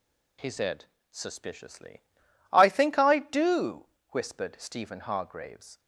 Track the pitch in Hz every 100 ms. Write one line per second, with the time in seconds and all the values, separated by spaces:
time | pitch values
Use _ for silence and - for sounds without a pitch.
0 | _ _ _ _ 135 - 98 73 - _
1 | _ - 101 - 95 - - - 50 -
2 | _ _ _ _ _ - 202 - 294 285
3 | 277 294 285 277 339 349 143 76 - _
4 | _ 131 - - 92 - - 120 107 95
5 | 117 98 87 85 69 53 - -